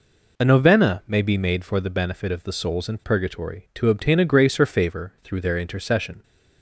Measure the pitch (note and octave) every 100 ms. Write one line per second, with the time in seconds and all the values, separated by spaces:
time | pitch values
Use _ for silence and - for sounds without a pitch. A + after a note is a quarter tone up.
0 | _ _ _ _ B2+ C3 D3 G#3+ D3 E2+
1 | - G#2 G#2 G2+ F2+ F2+ - G2 F#2+ F#2
2 | F2+ F2 G2 F2 - - F2 F2 - A2
3 | - G#2+ F2+ - E2 F#2 _ - A#2 G#2
4 | D3 D#3+ F3 C#3 C3+ - C#3+ - F2 E2+
5 | F2+ _ - F#2+ F2+ F2 F2 G2 - A2+
6 | - - _ _ _ _